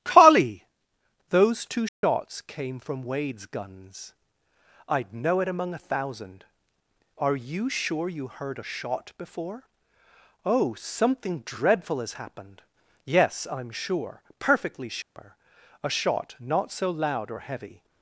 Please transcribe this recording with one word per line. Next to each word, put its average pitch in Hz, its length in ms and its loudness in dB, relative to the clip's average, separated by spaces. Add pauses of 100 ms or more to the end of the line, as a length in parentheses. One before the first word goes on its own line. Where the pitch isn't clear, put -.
"Collie!... 240 600 8 (640)
Those 214 360 4
two 226 200 -4
shots - 560 -4
came 131 380 -10
from 131 260 -8
Wade's 131 400 -6
guns 95 680 -12 (760)
I'd 120 240 -2
know 151 280 0
it 185 60 0
among 180 260 -4
a 165 60 -10
thousand!... 113 680 -6 (760)
Are 139 160 2
you 151 340 -6
sure 165 400 -4
you 147 180 -8
heard 135 300 -10
a - 60 -12
shot - 540 -8
before?" 175 460 -10 (800)
"Oh, 190 300 2
something 208 720 -2
dreadful 156 540 2
has 113 140 -6
happened! 98 500 -14 (400)
Yes, 151 480 2
I'm 123 200 -6
sure. 135 500 -6 (160)
Perfectly - 500 0
sure. - 480 -14 (460)
A 143 80 -2
shot - 480 -2
not 143 320 -2
so 190 220 -2
loud 147 380 -2
or 113 100 -8
heavy." 104 420 -12 (200)